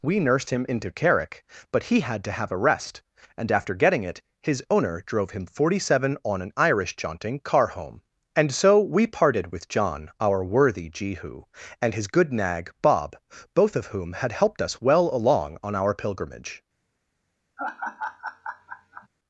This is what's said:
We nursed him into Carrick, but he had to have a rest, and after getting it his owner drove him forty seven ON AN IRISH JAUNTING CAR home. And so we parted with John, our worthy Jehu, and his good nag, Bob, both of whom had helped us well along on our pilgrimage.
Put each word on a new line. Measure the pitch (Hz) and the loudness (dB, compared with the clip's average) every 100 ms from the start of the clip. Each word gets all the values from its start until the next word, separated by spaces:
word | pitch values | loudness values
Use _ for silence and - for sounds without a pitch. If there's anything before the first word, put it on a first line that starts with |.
We | 135 202 | 0 2
nursed | 139 131 - | 4 2 0
him | 123 127 | -2 -2
into | 117 104 | -4 -4
Carrick, | - 165 107 78 - _ - - | 0 2 2 -2 -12 _ -20 -2
but | 117 | -2
he | - 233 | 2 0
had | 127 110 | 0 -6
to | 104 | -6
have | 95 107 | -6 -4
a | 92 | 0
rest, | 131 - - - _ _ - - | 0 0 -4 -16 _ _ -20 -8
and | 107 | 0
after | 104 - | 0 0
getting | 92 160 165 | 2 2 2
it | 92 - _ _ | -4 -10 _ _
his | - 131 - | -4 -4 0
owner | 208 110 85 | 0 0 -4
drove | - 110 95 | -4 -4 -2
him | 104 | -6
forty | 90 - 156 190 | -10 -2 0 0
seven | - 139 135 143 | 2 2 2 -2
ON | 110 95 | -4 -4
AN | 92 - | -4 0
IRISH | 160 113 90 | 2 2 0
JAUNTING | - 80 73 104 139 | -6 -8 -6 -8 -8
CAR | - 151 110 | 0 2 2
home. | 92 73 57 _ _ _ | -2 -12 -16 _ _ _
And | - 151 | 0 2
so | 131 196 208 | 4 6 6
we | 196 165 | 4 0
parted | 226 - 156 113 85 | 0 2 2 2 -4
with | 87 - | -10 -4
John, | 117 98 73 78 _ | 0 0 -2 -12 _
our | 107 95 | 2 2
worthy | 92 117 139 92 80 | 2 4 4 2 -10
Jehu, | - 101 92 82 64 - - - - | -6 -6 -6 -10 -12 -18 -20 -20 -2
and | 120 | -2
his | 110 101 | -2 0
good | 165 170 | 2 2
nag, | 120 95 85 87 _ | 0 -2 -4 -8 _
Bob, | 151 101 76 - _ - - | 2 2 -2 -14 _ -20 -2
both | - 208 | 2 2
of | 127 | 0
whom | - 101 87 | -6 -8 -8
had | 87 127 | -6 -6
helped | 104 208 - | 0 0 0
us | 90 - | -6 0
well | 123 160 175 | 2 4 2
along | 127 113 135 73 85 | 2 2 2 0 -8
on | 104 | -4
our | 101 101 | 0 0
pilgrimage. | 101 107 95 78 60 - - _ _ _ _ _ _ _ _ _ - - - - - - - - - - - _ - _ - _ _ | 0 -4 -4 -8 -10 -16 -16 _ _ _ _ _ _ _ _ _ -12 -10 -8 -12 -8 -12 -10 -16 -12 -14 -14 _ -20 _ -20 _ _